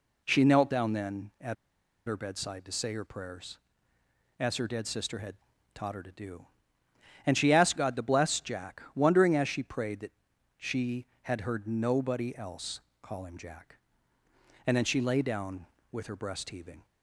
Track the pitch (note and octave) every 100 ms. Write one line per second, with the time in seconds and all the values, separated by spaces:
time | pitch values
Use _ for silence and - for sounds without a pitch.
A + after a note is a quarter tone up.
0 | _ _ - D3 C#3 C#3+ C3+ B2+ A2+ G#2+
1 | G2+ G2+ G2+ _ B2+ A2+ _ _ _ _
2 | - G2+ G2+ F#2+ G2+ F#2+ F#2 - A#2 A2
3 | G2 G2+ F#2 F2 - - _ _ _ _
4 | _ _ _ _ B2 - A#2 A#2 G#2+ A2+
5 | - G#2+ G2+ F#2+ _ _ _ - G#2 G2+
6 | F2+ F#2 G2+ F2 - _ _ _ _ _
7 | - - - C3 C#3+ D#3 F3 - C3+ B2
8 | A#2+ C3+ D#3 - - G#2+ F#2 - - C3
9 | D3 F3+ F#3 D3+ C#3 - B2 - G#2+ G#2
10 | G#2 _ _ _ _ _ - C3 B2 B2
11 | - _ - A#2 G#2 A2+ G#2 A2+ A#2+ C3
12 | C3 B2 A#2+ B2+ G2 F2+ - - _ _
13 | - G2 F#2 F2 F2 D#2+ - - _ _
14 | _ _ _ _ _ - - B2 A#2 C#3
15 | B2 C3 C3 G#2+ F#2+ F#2 E2 _ _ A#2
16 | - G2+ G2+ F#2 - F#2 E2+ D2+ _ _